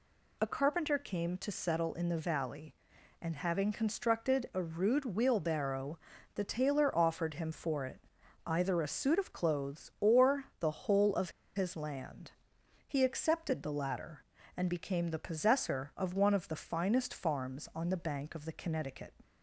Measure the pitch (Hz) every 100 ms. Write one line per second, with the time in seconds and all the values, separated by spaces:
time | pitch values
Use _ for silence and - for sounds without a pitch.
0 | _ _ _ _ 220 - 277 294 311 285
1 | - 175 170 175 - - - 160 165 -
2 | 170 170 165 151 127 143 156 _ _ -
3 | - _ 170 147 175 170 202 208 220 -
4 | 233 226 - 262 - 185 165 160 196 277
5 | 269 185 254 226 160 156 139 135 139 165
6 | - - - - 202 - 262 285 294 -
7 | 165 - 160 147 160 - 170 151 131 -
8 | _ _ - - - 165 180 175 147 -
9 | 262 339 - - 170 147 139 147 - _
10 | 208 247 262 285 269 _ 156 - - 196
11 | 208 - 185 - _ - 185 165 151 139
12 | 120 - 165 _ _ _ _ _ _ 277
13 | 262 - - 330 - 151 151 147 135 123
14 | - 151 _ _ - - 180 175 - 175
15 | 170 160 - 160 208 269 - 135 143 -
16 | 185 185 202 202 - 156 - 170 185 247
17 | - - 170 143 131 131 - 160 170 180
18 | 160 143 147 156 151 - 170 160 143 -
19 | - _ - _